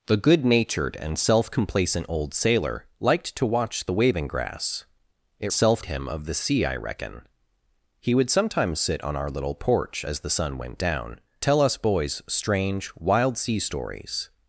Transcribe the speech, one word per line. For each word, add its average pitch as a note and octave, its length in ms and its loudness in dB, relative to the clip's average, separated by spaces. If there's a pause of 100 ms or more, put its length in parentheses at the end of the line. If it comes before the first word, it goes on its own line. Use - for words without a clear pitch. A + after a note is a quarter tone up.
The G#2+ 100 4
good D3+ 260 6
natured A#2 560 2
and D#2 180 -2
self A2+ 340 4
complacent F#2 580 0
old D2+ 240 -2
sailor F2 520 0 (140)
liked C3+ 360 0
to - 100 0
watch A2+ 400 -2
the F#2+ 80 -2
waving F#2+ 340 2
grass. - 580 -6 (540)
It G#2 120 -4
self A2+ 340 2
him C2+ 240 -4
of D2+ 160 -6
the D#2 80 -4
sea, A#2 320 0
I B1+ 100 -2
reckon. A1 460 -8 (760)
He A#2+ 140 0
would B2+ 160 4
sometimes D#3 500 0
sit - 240 -2
on D2 120 -4
our C#2+ 140 -2
little C#2+ 260 -4
porch - 480 -2
as D2+ 180 -6
the E2 80 -8
sun C#2+ 280 -2
went B1 200 -10
down C2 420 -4 (200)
tell D3 220 2
us C3+ 160 2
boys F2 500 0
strange, G2 680 -2
wild A2+ 420 2
sea A2 220 -2
stories. - 680 -6 (180)